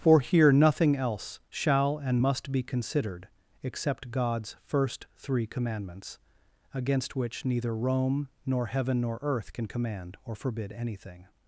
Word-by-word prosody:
For 160 Hz, -1 st, +9 dB
here 155 Hz, +1 st, +7 dB
nothing 150 Hz, +1 st, +6 dB
else 120 Hz, -7 st, -4 dB
shall 140 Hz, +2 st, +2 dB
and 125 Hz, -3 st, +1 dB
must 135 Hz, +1 st, 0 dB
be 130 Hz, -1 st, +1 dB
considered 115 Hz, -, -3 dB, 0.4 s
except 130 Hz, -1 st, -4 dB
God's 115 Hz, -4 st, -2 dB
first 135 Hz, -4 st, -1 dB
three 130 Hz, -4 st, -1 dB
Commandments, 105 Hz, -6 st, -6 dB, 0.5 s
against 135 Hz, +1 st, -1 dB
which 120 Hz, -1 st, -3 dB
neither 120 Hz, -2 st, 0 dB
Rome, 130 Hz, +4 st, 0 dB, 0.2 s
nor 125 Hz, -2 st, 0 dB
heaven 130 Hz, 0 st, 0 dB
nor 115 Hz, -1 st, -2 dB
earth 125 Hz, -11 st, -2 dB
can 115 Hz, +5 st, -5 dB
command 100 Hz, -6 st, -5 dB
or 115 Hz, -4 st, -8 dB
forbid 110 Hz, -3 st, -5 dB
anything. 95 Hz, -6 st, -9 dB
125 Hz, 140 wpm, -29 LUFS, 115-135 Hz, 0.5 s, For